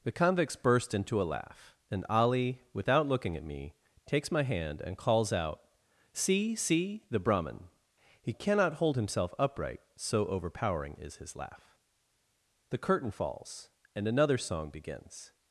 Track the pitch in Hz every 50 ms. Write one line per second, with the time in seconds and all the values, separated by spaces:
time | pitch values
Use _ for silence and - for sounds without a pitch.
0 | _ 127 - - 175 175 185 180 160 - - - - 123 120 123 - - - 101
1 | 95 - 113 104 92 80 73 52 50 - - - - - _ _ _ _ 107 95
2 | - - 107 113 117 120 127 127 123 123 127 - _ _ _ 104 98 - 127 151
3 | 156 139 131 123 - 101 82 71 73 78 71 69 69 73 - _ _ _ _ _
4 | _ - 139 147 - - 180 156 139 127 113 87 80 76 76 - - - 92 -
5 | - 123 113 113 110 104 110 90 82 78 - - _ _ _ _ _ _ _ _
6 | _ _ _ - - - 190 196 214 226 226 - - - 165 165 180 202 208 214
7 | _ _ 120 104 90 113 104 92 82 67 55 50 92 - _ _ _ _ _ _
8 | _ _ - _ _ 123 113 _ - 202 208 208 190 165 151 - 170 160 139 127
9 | 107 101 - 107 90 87 - - 135 135 - - 80 64 60 - _ _ _ -
10 | - - - 107 104 - 95 92 85 85 - - 117 107 90 76 71 73 73 -
11 | 76 73 - - - - - 71 69 - - - _ _ _ _ _ _ _ _
12 | _ _ _ _ _ _ _ _ _ _ _ _ _ _ - 127 - - 190 -
13 | 135 107 - - 90 71 - - - - - - - _ _ _ _ _ _ 107
14 | 101 110 117 135 151 143 135 117 - - 90 80 78 76 71 78 76 - 71 -
15 | - - - - - - _ _ _ _